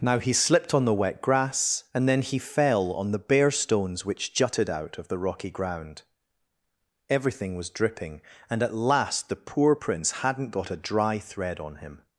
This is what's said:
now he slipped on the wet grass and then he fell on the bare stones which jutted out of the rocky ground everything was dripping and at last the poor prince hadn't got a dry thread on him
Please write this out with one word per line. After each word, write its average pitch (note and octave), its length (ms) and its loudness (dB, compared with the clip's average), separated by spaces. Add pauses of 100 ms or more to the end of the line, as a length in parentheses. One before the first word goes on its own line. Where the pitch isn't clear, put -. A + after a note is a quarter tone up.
now B2 140 4
he B2 160 0
slipped - 400 2
on C3+ 120 4
the A2+ 100 4
wet G2 260 0
grass C3 640 0 (100)
and C3 160 2
then C3 140 2
he C3 160 -2
fell A#2 540 2
on G2 180 -2
the G#2 80 0
bare C#3 320 4
stones F#2+ 520 0
which - 300 -4
jutted B2 360 2
out D#2 280 -6
of E2+ 120 -14
the F#2 100 -2
rocky F#2 320 -2
ground E2 500 -6 (1040)
everything B2+ 480 -2
was F2 140 -8
dripping F2 520 -4 (280)
and A2+ 140 0
at A#2+ 100 -2
last B2 560 0
the - 60 -2
poor D3 400 2
prince F2 380 -2
hadn't C3 400 -2
got G2 200 -4
a F2 60 -6
dry G#2+ 420 0
thread F2+ 400 -6
on D2+ 180 -12
him D2 240 -16 (160)